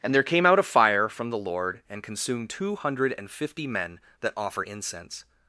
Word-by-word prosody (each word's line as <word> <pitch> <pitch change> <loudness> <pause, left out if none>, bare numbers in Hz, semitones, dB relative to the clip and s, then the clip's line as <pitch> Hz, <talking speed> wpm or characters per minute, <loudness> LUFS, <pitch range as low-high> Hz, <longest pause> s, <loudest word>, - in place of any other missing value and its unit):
And 135 - 0
there 135 - +7
came 170 +5 +3
out 185 +2 +9
a - - +5
fire 110 - +5
from 120 +2 -7
the 115 - -3
Lord, 90 -2 -4
and 105 +1 -11
consumed 110 +2 -4
two 200 +1 -4
hundred 135 -7 -1
and 100 0 -12
fifty 150 - -7
men 85 -8 -4 0.2
that - - -2
offer - - -4
incense.... 100 -4 -9
115 Hz, 210 wpm, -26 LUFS, 100-145 Hz, 0.2 s, out